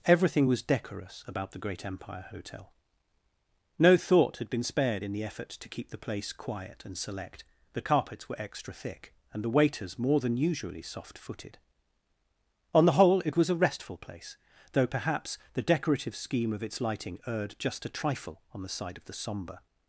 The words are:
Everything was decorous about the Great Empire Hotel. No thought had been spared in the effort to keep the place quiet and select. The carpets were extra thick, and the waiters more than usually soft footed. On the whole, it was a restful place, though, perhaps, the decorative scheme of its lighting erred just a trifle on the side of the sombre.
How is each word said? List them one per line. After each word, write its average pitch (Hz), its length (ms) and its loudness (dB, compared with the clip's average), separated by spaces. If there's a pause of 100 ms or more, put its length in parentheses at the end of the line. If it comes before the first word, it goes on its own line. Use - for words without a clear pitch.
Everything 165 440 6
was 127 140 2
decorous 95 640 -4
about 95 240 -6
the 98 80 -10
Great 95 240 -6
Empire 95 480 -10
Hotel. - 400 -14 (1080)
No 175 180 8
thought 180 400 4
had 113 140 -6
been 120 120 0
spared 117 400 0
in 101 120 -4
the 104 100 -4
effort - 260 -10
to - 200 -14
keep - 220 -10
the - 60 -10
place 104 360 -6
quiet - 520 -10
and 95 120 -10
select. - 480 -10 (300)
The 123 60 -4
carpets - 480 0
were - 120 -6
extra - 320 -10
thick, - 400 -12 (200)
and 107 100 -4
the 117 60 0
waiters 135 500 2
more 139 200 2
than 120 180 0
usually 113 460 -2
soft - 340 -14
footed. - 420 -14 (1120)
On 160 120 8
the 170 80 6
whole, 180 320 8
it 160 120 0
was 165 120 4
a 180 60 2
restful 165 420 -2
place, - 400 -16 (360)
though, 131 140 4
perhaps, - 520 -4 (140)
the 127 100 -2
decorative 147 520 0
scheme 117 380 -2
of 104 100 -6
its 110 180 -8
lighting 107 440 -4
erred 107 320 -6
just - 280 -6
a - 40 -8
trifle - 520 -6 (120)
on 98 100 -10
the 95 60 -10
side 90 280 -8
of - 80 -20
the - 80 -14
sombre. 90 480 -8 (280)